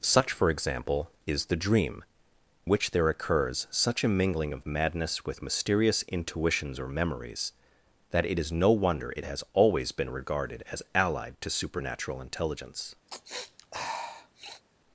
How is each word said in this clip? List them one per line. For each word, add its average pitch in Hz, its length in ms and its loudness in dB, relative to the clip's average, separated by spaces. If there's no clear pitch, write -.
Such - 280 4
for - 180 4
example 71 640 -2
is 76 180 0
the 82 160 0
Dream, 92 420 2
which 101 220 2
there 82 180 4
occurs 71 640 0
such - 340 0
a 120 40 4
mingling 90 440 2
of 69 140 -10
madness 80 580 0
with - 160 -6
mysterious - 680 2
intuitions 78 720 -2
or 65 80 -6
memories 67 680 -4
that 87 160 2
it 90 120 0
is 78 140 -2
no 87 180 6
wonder 85 460 2
it - 80 -8
has - 180 -6
always 95 360 4
been 65 200 -4
regarded 65 600 -4
as - 120 -8
allied - 460 0
to - 80 -6
supernatural - 720 -4
intelligence. 69 760 -6